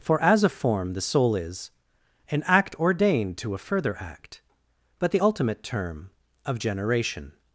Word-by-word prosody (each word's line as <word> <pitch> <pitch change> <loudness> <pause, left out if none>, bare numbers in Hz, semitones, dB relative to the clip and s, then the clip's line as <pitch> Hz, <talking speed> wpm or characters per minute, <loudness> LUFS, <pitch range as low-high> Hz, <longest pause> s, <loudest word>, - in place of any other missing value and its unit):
For 160 -1 +1
as 210 +5 +6
a 200 - +6
form 95 -7 -2
the 95 - -6
soul 120 - +2
is 90 0 -8 0.6
an 150 0 -1
act 185 +1 +5
ordained 170 - +2
to 100 +1 -5
a - - -6
further 190 - -3
act, 80 -4 -15 0.6
but 175 -1 -1
the 195 - +3
ultimate 185 - +1
term 90 0 -7 0.3
of 135 -4 -3
generation. 105 - -2
115 Hz, 160 wpm, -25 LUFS, -, 0.6 s, as